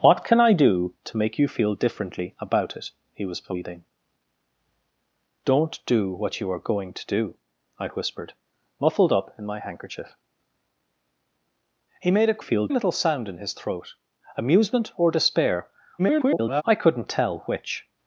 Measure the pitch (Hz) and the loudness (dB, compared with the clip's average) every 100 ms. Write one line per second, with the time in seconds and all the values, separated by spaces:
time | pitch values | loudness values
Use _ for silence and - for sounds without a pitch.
0 | 139 180 - 233 233 175 135 92 90 _ | 6 4 4 4 6 6 6 4 -2 _
1 | - 110 110 - 143 - 107 101 120 - | -8 -2 -2 0 -2 2 0 2 -2 -2
2 | 95 - 90 _ 104 110 95 - - _ | -8 -6 -8 _ 0 0 0 -8 -14 _
3 | _ - 98 87 - 90 90 87 _ _ | _ -8 -6 -6 -8 -8 -8 -12 _ _
4 | _ _ _ _ _ _ _ _ _ _ | _ _ _ _ _ _ _ _ _ _
5 | _ _ _ _ - 131 156 - - 117 | _ _ _ _ 2 2 2 -6 -4 -2
6 | 98 92 101 - 95 90 - 104 95 - | -2 -4 -6 -4 -6 -6 -4 -4 -6 -14
7 | - 104 104 - _ _ _ _ 98 - | -4 -4 -4 -8 _ _ _ _ -8 -6
8 | - - 87 _ _ _ _ _ 151 - | -8 -10 -14 _ _ _ _ _ -2 2
9 | 175 101 - - 104 104 101 87 95 - | 2 2 -2 -14 -10 -10 -10 -14 -14 -14
10 | - _ _ _ _ _ _ _ _ _ | -14 _ _ _ _ _ _ _ _ _
11 | _ _ _ _ _ _ _ _ _ _ | _ _ _ _ _ _ _ _ _ _
12 | 180 196 220 214 - 107 104 269 196 - | 0 2 2 0 0 0 2 0 0 0
13 | 165 143 104 87 101 - - 90 - - | -2 -2 -6 -8 -10 -8 -6 -6 -8 -20
14 | _ _ - - 120 180 220 240 214 - | _ _ -10 -6 4 4 4 0 -4 0
15 | 170 160 - - 135 87 - _ _ - | 2 2 0 2 0 0 -4 _ _ -2
16 | 190 302 269 - 113 143 - 214 165 123 | 0 2 2 0 0 0 0 4 4 2
17 | - - 113 85 - 104 - - _ _ | -4 -2 -2 -2 -4 -6 -6 -12 _ _